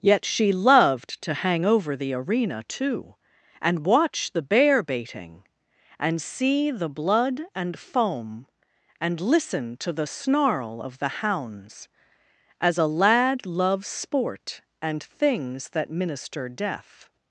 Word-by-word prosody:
Yet 205 0 +5
she 215 -3 +3
loved 190 - +5
to 155 - -3
hang 175 +1 0
over 200 -8 +2
the 135 -1 -4
arena 190 - -2
too 275 +1 -4 0.5
and 170 -2 0
watch 275 - +3
the 170 - -1
bear 260 - +5
baiting 110 - -8 0.6
and 165 +2 0
see 275 - 0
the 175 - -4
blood 220 - 0
and 175 -1 -5
foam 125 - -3 0.5
and 170 0 -2
listen 200 - 0
to 175 - -4
the 155 -1 -3
snarl 265 - 0
of 130 +1 -10
the 140 -1 -3
hounds, 115 - -5 0.7
as 175 0 +2
a 160 - +4
lad 230 - +4
loves 185 +2 -1
sport 270 -4 -4 0.2
and 155 -1 -4
things 135 - -2
that 155 -1 -3
minister 155 -5 -5
death. 200 +12 -8
175 Hz, 130 wpm, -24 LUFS, 140-235 Hz, 0.7 s, Yet